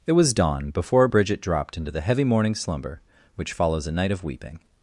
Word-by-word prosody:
It 160 - +3
was 165 -6 +6
dawn 75 -8 0
before 125 - +4
Bridget 105 -5 +2
dropped - - -3
into 80 -3 -7
the 80 - -5
heavy 125 - +1
morning 110 -4 +2
slumber, 75 -9 -7 0.3
which - - -7
follows 80 -3 -1
a 80 - -6
night 90 +4 -1
of 95 - -6
weeping. 75 +2 -11
90 Hz, 210 wpm, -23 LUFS, 80-115 Hz, 0.3 s, was